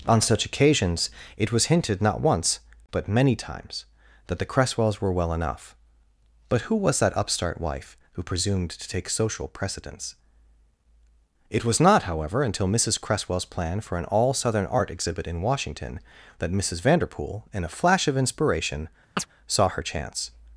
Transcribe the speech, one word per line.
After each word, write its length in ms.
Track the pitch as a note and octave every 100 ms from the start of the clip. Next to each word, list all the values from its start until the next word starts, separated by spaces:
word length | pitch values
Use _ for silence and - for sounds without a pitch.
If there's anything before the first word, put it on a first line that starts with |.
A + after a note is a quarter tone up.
| -
On 120 | A2+
such 260 | - A2
occasions 640 | - - C#3+ D3 F#2 E2+ - - - -
it 140 | G#2
was 140 | A2+
hinted 360 | - E3 - F#2+
not 200 | G#2+ -
once, 380 | C#3+ G2+ - - - - -
but 160 | - -
many 280 | A2 C#3
times, 500 | A2+ - - - - - _ _ _ -
that 120 | F2
the 60 |
Cresswells 540 | - - B2+ - A2 G2+
were 140 | G2
well 200 | F2+ E2+
enough, 420 | E2 D#2+ - - - _ _ _ _ _ _ _
but 120 | B2
who 140 | -
was 240 | A3 F#3 -
that 160 | G2+
upstart 460 | G2+ G#2 - E2+ -
wife 360 | E2 C2+ - - _
who 100 | -
presumed 480 | - F#2 G2+ F#2+ F2
to 180 | - -
take 180 | F#2 -
social 400 | - A2 - C2+
precedence? 680 | - G2 - C#2+ - - - _ _ _ _ _ _ _ _ _ _ _ _ _
It 140 | G#2+
was 160 | A#2 A2+
not, 220 | E3+ G#3
however, 400 | - D#2+ D2+ A2
until 240 | C3+ F2+ F#2
Missus 320 | A2+ - -
Cresswell's 480 | - G#2 - F2+ -
plan 340 | - E2 F#2+
for 160 | - F2
an 80 |
all 280 | - G#2 B2
Southern 340 | C3 A#2+ G#2+ E2+
art 240 | - -
exhibit 360 | - - E2+ D#2
in 140 | E2+
Washington 580 | G2+ C#3 - D2 A#1+ - - - - -
that 120 | E2+
Missus 280 | F#2+ - E2+
Vanderpool, 720 | B2 D#3 - - C#2+ G2+ -
in 120 | G2+
a 100 | E2+
flash 320 | - F3 F#3 -
of 100 | C3+
inspiration, 720 | C3 - D3+ E2 - C#2+ D#2 _ _ - - _ -
saw 220 | - F#2+
her 140 | -
chance. 480 | D#2+ - B1+ - - - -